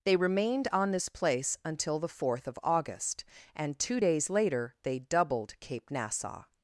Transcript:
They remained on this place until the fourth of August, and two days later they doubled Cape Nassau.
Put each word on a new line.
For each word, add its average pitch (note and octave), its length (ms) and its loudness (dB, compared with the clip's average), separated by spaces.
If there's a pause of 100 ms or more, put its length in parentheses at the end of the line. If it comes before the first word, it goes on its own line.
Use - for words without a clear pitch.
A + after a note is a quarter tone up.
They F#3+ 120 6
remained G3+ 560 2
on G3 200 2
this F#3 180 0
place C#3 540 0
until D#3 360 -2
the E3 80 -2
fourth C3 400 -2
of B2 160 -10
August, D#3 600 -2 (300)
and D3 240 -4
two B3 240 0
days E3 300 2
later D#3 540 0
they C3 160 -2
doubled C3+ 600 0
Cape - 300 -10
Nassau. A2 540 -6 (200)